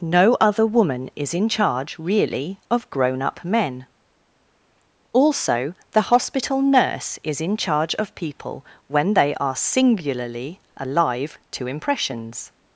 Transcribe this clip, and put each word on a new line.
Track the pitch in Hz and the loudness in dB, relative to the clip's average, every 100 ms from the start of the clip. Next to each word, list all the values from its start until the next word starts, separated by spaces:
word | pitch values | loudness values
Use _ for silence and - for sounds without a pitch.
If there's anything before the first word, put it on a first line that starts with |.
No | 165 180 202 247 | 2 4 6 6
other | 214 208 | 2 4
woman | 220 226 175 123 131 | 2 4 2 0 -6
is | - 147 | -8 -4
in | 170 214 | -2 0
charge | - 180 127 143 - | 2 0 0 -6 -8
really | 160 208 143 117 151 190 _ | -2 0 0 -2 -6 -10 _
of | 233 - | -2 -2
grown | 139 127 131 | 0 0 0
up | 135 - | -4 -4
men. | 170 226 156 127 127 _ _ _ _ _ _ _ _ _ _ _ _ | -2 -2 -2 -6 -16 _ _ _ _ _ _ _ _ _ _ _ _
Also | 247 302 285 - 120 139 180 _ | 4 4 2 -2 -2 -2 -10 _
the | 214 202 | 0 4
hospital | 247 - 269 - 269 | 2 2 -4 -2 0
nurse | 277 269 139 - - - | 4 4 2 -4 -10 -8
is | 156 143 | -6 -4
in | 165 | -2
charge | 214 - 151 160 | -2 0 0 0
of | - 208 | -2 -6
people | - 156 - 120 127 - - _ | -6 -8 -8 -12 -12 -16 -20 _
when | 147 170 | 0 2
they | 202 143 | 4 2
are | 143 139 | 0 -4
singularly | 131 - 262 262 208 147 123 120 120 135 185 _ | -2 -2 4 4 4 0 -4 -6 -8 -10 -12 _
alive | - 131 147 151 123 147 - _ | -10 -2 0 0 0 -6 -10 _
to | - 123 | -8 -6
impressions. | 147 - 277 - 120 113 113 - _ _ | -4 -4 -4 -4 -6 -10 -12 -16 _ _